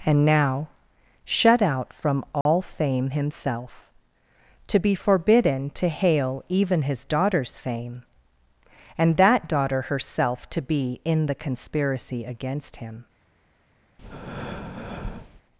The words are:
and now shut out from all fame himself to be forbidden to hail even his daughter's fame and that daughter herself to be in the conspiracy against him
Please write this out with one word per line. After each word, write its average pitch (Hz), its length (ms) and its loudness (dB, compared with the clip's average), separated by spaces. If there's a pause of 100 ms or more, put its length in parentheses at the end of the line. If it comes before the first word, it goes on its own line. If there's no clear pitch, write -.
and 147 200 4
now 151 440 2 (540)
shut 233 380 4
out 139 320 0
from 139 400 0
all 151 300 2
fame 131 480 -2
himself 135 800 -4 (760)
to 196 120 4
be 202 140 2
forbidden 185 800 2
to - 180 0
hail 147 580 0
even 180 360 2
his 139 200 -4
daughter's 160 540 0
fame 120 460 -8 (960)
and 165 200 4
that 202 280 4
daughter 135 360 0
herself 131 680 -4
to - 140 -4
be 135 420 -2
in 160 220 2
the 143 80 -2
conspiracy 131 920 -4
against 131 540 -8
him 117 260 -12 (2500)